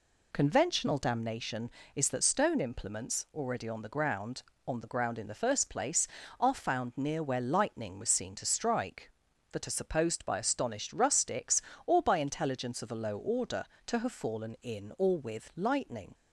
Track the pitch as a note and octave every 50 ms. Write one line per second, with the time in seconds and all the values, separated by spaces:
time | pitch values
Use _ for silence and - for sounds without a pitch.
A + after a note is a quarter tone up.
0 | _ _ _ _ _ _ - - C#3+ C#3+ F3 C#4 E4+ F4+ - - - C#3+ D3+ C#3
1 | - C3+ A#2+ A#2 A2+ A2+ A2+ A#2 - - A#2+ G#2+ A#2 A#2+ - - - - - -
2 | C3+ - - B2+ - - - - C#4 E4+ E4+ B3+ D3+ A#2 - - - G2 G#2 G#2+
3 | A#2+ - - - - _ - D#3 C#3 B2+ B2 A#2 A#2 A2+ A2 A2+ G#2+ A2 - C#3+
4 | D3+ C#3+ A2 G2 G2+ A2+ B2+ - - - _ _ _ - C3 A#2 A2 A2 - B2
5 | A#2+ A#2 A#2 A#2 G2+ G#2 G#2 - - A#3+ C#4 - - - - - G2+ B2+ E3+ -
6 | - - - - - - - _ A#3+ C4 C4+ - - - C3+ B2+ B2+ A#2+ - -
7 | C3+ D3 D#3 D#3+ D#3 C#3 B2+ B2+ B2 B2 D3+ F#3+ G#3+ - _ - A#2 F#2 F#2 G2
8 | G#2+ - - - F#2+ F2+ G2 - A2 - - - - A3+ A#3 D#3+ G2+ F2+ - -
9 | - - _ _ _ _ _ _ _ _ - D#3 - - - - - _ - D#3
10 | E3 E3+ E3 - - - G#2 F#2+ G#2+ - - - C#3 A#2+ A2 G#2+ - - - D#3
11 | A#3 C#4+ - - - - - B2 - - A3 F#3+ - - - - - - E4+ F4+
12 | E4 C4 G3+ E3 C#3+ C#3+ - - E3 C#3 C3 - - B2 B2 - B2 G#2 A#2+ A2+
13 | A2+ G#2+ G#2 G2 - - A#3 B3+ A#3 - - F#2+ - - - _ _ - - A#3
14 | A3+ B3 - - - A#2+ A2 A2 A2 A2+ A2+ - - B2+ A2+ G2 G2 G#2+ - -
15 | F#3+ F#3+ F#3 D#3+ C3 A#2 A2 A2 - - - D#3+ F#3 A#3 C#4 C#4 B3 - A#3+ A3
16 | F2+ - - _ _ _